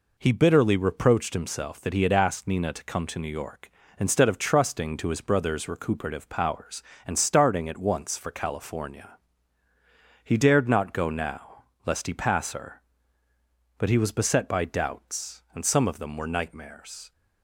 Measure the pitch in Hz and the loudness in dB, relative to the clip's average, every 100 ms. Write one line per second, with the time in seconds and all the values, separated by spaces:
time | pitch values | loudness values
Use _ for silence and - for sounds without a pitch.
0 | _ _ 131 107 165 160 110 98 92 - | _ _ 0 4 6 6 6 4 2 2
1 | 131 113 - 90 76 - 71 - 92 95 | 4 4 2 -6 -6 -8 -8 -8 -4 0
2 | 92 98 92 - - 92 82 - - 90 | 4 4 2 0 -4 -2 -2 -6 -8 -6
3 | 82 87 78 76 71 - - _ _ _ | -6 -8 -8 -8 -8 -12 -20 _ _ _
4 | 98 - 123 92 - 147 135 - 80 76 | -2 4 4 4 2 2 2 -4 -6 -4
5 | 87 80 - 98 82 78 - 85 - 95 | -4 -4 0 0 0 -4 -6 -8 -4 -4
6 | 82 76 - - 78 - - - - - | -4 -8 -8 -2 -2 -4 -12 -16 -16 -16
7 | - 82 - 151 143 90 80 78 98 82 | -6 -2 2 4 4 0 -6 -4 -2 -2
8 | 73 - 82 - 82 71 - 82 76 71 | -4 -10 -10 -6 -6 -6 -8 -8 -8 -12
9 | - - _ _ _ _ _ _ _ _ | -20 -20 _ _ _ _ _ _ _ _
10 | _ _ - 113 139 143 120 113 95 - | _ _ -2 4 6 4 4 2 2 -2
11 | 82 78 76 69 - - _ _ - 80 | -2 -2 -6 -8 -16 -20 _ _ -4 -4
12 | - - - 90 - - - - _ _ | -4 -4 0 0 -2 -12 -14 -20 _ _
13 | _ _ _ _ _ _ _ _ 101 117 | _ _ _ _ _ _ _ _ 2 2
14 | 107 - - 139 - 92 85 87 73 - | 2 0 0 0 0 -2 -2 -2 -4 -6
15 | _ - - - _ - - 147 110 80 | _ -12 -12 -16 _ -6 0 2 0 -2
16 | 76 76 78 85 80 78 71 73 - - | -10 -6 -4 -4 -4 -10 -18 -20 -18 -18
17 | - _ _ _ | -18 _ _ _